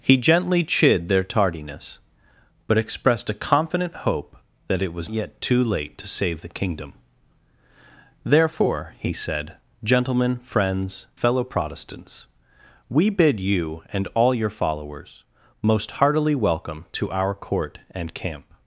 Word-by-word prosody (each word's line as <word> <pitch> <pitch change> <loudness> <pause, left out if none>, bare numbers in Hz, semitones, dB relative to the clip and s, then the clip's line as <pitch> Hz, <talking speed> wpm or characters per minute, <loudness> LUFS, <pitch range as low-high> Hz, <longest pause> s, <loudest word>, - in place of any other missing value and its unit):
He 135 - +7
gently 175 +6 +4
chid 85 - +4
their 95 -1 +4
tardiness, 85 -8 -2 0.7
but 110 - +3
expressed 115 +1 +1
a 105 - -1
confident 165 - 0
hope - - -3 0.3
that 95 -1 0
it 95 -4 -2
was 85 +4 -5
yet 110 -1 -5
too 125 0 +3
late 100 -11 -2
to - - -5
save 85 -5 0
the 85 0 -13
kingdom. 80 -7 -5 1.3
"Therefore," 160 +4 +2
he - - -3
said, 75 +3 -2 0.3
"gentlemen, 125 +1 +2
friends, 95 -5 -2
fellow 125 +1 +1
Protestants, 120 - -6 0.6
we 155 - +4
bid 160 - +4
you 85 -5 -2
and 100 -1 -2
all 120 +3 +3
your 110 -3 -1
followers 75 -8 -6 0.4
most 110 0 +2
heartily 150 +1 +3
welcome 80 - -2
to - - -3
our 95 +1 -1
court 100 - -4
and 85 -3 -7
camp." 80 -6 -8
105 Hz, 135 wpm, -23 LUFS, 85-125 Hz, 1.3 s, He